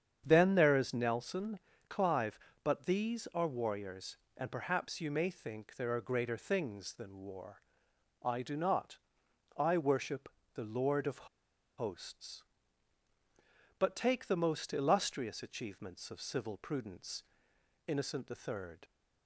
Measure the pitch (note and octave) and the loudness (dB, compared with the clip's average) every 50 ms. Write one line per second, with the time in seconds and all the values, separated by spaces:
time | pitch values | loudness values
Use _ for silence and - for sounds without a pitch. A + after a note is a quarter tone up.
0 | _ _ _ _ - B2+ D#3+ E3 F3+ F#3+ G3 F#3 D#3 D3 C#3+ C3+ B2+ - - A#2+ | _ _ _ _ 6 8 10 10 10 8 8 8 8 8 8 6 4 2 0 2
1 | A#2+ A#2 A#2 A#2+ - - - F#3 G3+ A3 G#3+ - _ _ _ _ _ _ - - | 2 2 2 0 -2 -6 -6 -6 -6 -6 -8 -10 _ _ _ _ _ _ 0 2
2 | G3 F3 D#3+ C3 A2+ G#2+ - - - - _ _ _ D3+ C#3 - - - F#3+ G3+ | 2 4 4 4 2 0 -4 -8 -20 -20 _ _ _ 0 0 2 2 0 2 2
3 | G#3+ A3+ A#3 A3+ - - - E3+ E3+ D#3+ C3 A#2+ A#2 A2 G#2 G2+ G2+ F#2+ F#2 F#2+ | 2 -2 -2 -4 -6 -4 -2 0 0 0 0 0 0 0 0 0 -4 -8 -8 -10
4 | - - - _ _ _ _ - - - - B2 - - F3+ F3+ - - - - | -12 -12 -14 _ _ _ _ -8 -6 -4 -4 -6 -2 0 -2 -2 -2 -4 -8 -6
5 | E3 D3 D3 D3+ E3+ F#3+ E3+ - - - A2 G#2+ G#2+ - - - B2+ A#2+ A#2+ A#2+ | -4 -2 0 0 -2 -2 -4 -8 -10 -10 -10 -10 -12 -14 -8 -4 -2 -2 -2 -2
6 | A#2 - B2+ B2 A#2+ A#2 A#2 A2 - - G3 F#3+ D#3+ A#2+ G2+ G2+ F#2 - - - | -2 -2 -2 0 0 -2 -4 -6 -2 -2 0 0 0 -4 -6 -8 -10 -12 -12 -12
7 | A2+ G2 G2 F#2+ F#2+ G2 F#2+ F#2+ F#2 G2 G2+ - _ _ _ _ _ _ _ _ | -14 -12 -12 -12 -10 -10 -10 -10 -12 -14 -16 -20 _ _ _ _ _ _ _ _
8 | _ _ _ _ - B2 A#2+ B2 B2+ C3+ D3 D3+ E3 F#3+ F#3 A2 - - - - | _ _ _ _ -4 -2 -2 -2 -4 -4 -4 -2 0 2 0 0 -2 -6 -20 -20
9 | _ _ _ _ _ _ _ _ _ _ - - D3 E3 F3+ F3 C#3 C#3+ C#3 B2 | _ _ _ _ _ _ _ _ _ _ -2 0 2 2 2 4 4 4 4 4
10 | - - C#3+ C3 _ - _ _ _ _ _ - A#2 G#2+ A2 B2 C3 C#3 C#3+ C#3+ | 2 -4 -6 -8 _ -16 _ _ _ _ _ -8 -8 -4 -2 0 2 2 2 2
11 | C#3 D3 B2+ - - - _ _ _ _ _ _ _ _ _ - B2 G#2 F2 - | 0 -2 -6 -6 -16 -20 _ _ _ _ _ _ _ _ _ -4 -4 -4 -4 -6
12 | - - - _ - - - - _ _ _ _ _ _ _ _ _ _ _ _ | -12 -14 -14 _ -16 -16 -16 -16 _ _ _ _ _ _ _ _ _ _ _ _
13 | _ _ _ _ _ _ _ - _ _ _ _ _ _ _ _ F#3+ F#3+ - - | _ _ _ _ _ _ _ -20 _ _ _ _ _ _ _ _ 0 0 0 0
14 | - B3 C4 A#3+ - - G3 E3+ E3+ E3 D#3 - - - - D3 C#3 D3 F#3 G3+ | 0 2 0 0 0 -2 0 2 2 0 0 -2 -6 -4 -4 0 4 4 4 4
15 | - - - D3 B2 G#2+ - - - - - - C3 G#2 F#2+ - G#2 F#2+ F2 - | 2 -4 -4 -4 -6 -6 -6 -8 -12 -10 -10 -8 -8 -8 -8 -10 -12 -12 -12 -12
16 | - - A2 - - - - C3 G2+ A2+ G2+ - - - D3+ C3+ A2 G#2 F2+ - | -14 -14 -12 -10 -10 -4 -4 -4 -4 -4 -8 -8 -6 -6 -6 -4 -4 -8 -12 -12
17 | - - - - _ _ _ _ _ _ _ _ _ _ _ _ _ - D3+ C#3 | -12 -12 -12 -12 _ _ _ _ _ _ _ _ _ _ _ _ _ -4 -2 -2
18 | C3+ - - C3+ A#2 - A#2+ - - - A#2 G2+ F#2 F2 E2 E2 - _ _ _ | -2 -4 -6 -6 -6 -8 -10 -8 -6 -6 -6 -6 -8 -10 -14 -18 -20 _ _ _
19 | _ _ _ _ _ | _ _ _ _ _